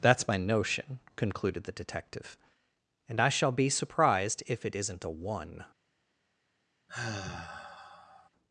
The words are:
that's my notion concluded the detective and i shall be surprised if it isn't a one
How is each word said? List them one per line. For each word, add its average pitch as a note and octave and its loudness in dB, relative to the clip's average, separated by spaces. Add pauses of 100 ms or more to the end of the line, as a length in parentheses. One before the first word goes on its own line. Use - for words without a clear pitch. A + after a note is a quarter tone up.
that's B2 6
my G#2+ 2
notion G#2+ 0 (180)
concluded F#2+ -2
the F#2+ -8
detective - -10 (720)
and A2+ -2
i B2+ 6
shall C#3 4
be C3+ 2
surprised A2+ 2
if - -2
it G#2 -2
isn't F#2+ -4
a E2+ -4
one E2 -6 (2750)